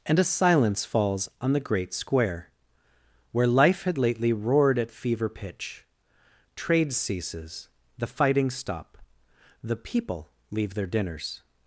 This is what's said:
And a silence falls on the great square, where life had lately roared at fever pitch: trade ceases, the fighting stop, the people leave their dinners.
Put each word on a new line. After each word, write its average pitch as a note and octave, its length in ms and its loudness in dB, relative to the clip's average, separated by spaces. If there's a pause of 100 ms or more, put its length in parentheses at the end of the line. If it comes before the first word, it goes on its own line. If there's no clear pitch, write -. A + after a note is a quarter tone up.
And D#3+ 120 4
a F#3 60 4
silence D#3 600 4
falls G2 460 0 (100)
on C3 140 0
the C#3+ 60 0
great G2 340 -2
square, G2+ 560 -2 (840)
where A#2+ 160 2
life C#3 360 4
had F3 140 -2
lately A#2 340 0
roared B2 480 2
at A2+ 120 -4
fever A2+ 380 -2
pitch: - 560 -12 (720)
trade D#3+ 380 0
ceases, - 760 -6 (300)
the A#2+ 100 -4
fighting C3+ 420 2
stop, - 480 -10 (640)
the A2+ 140 -4
people A2 540 -6 (200)
leave G#2+ 240 -2
their G2+ 120 -2
dinners. F2+ 560 -4 (240)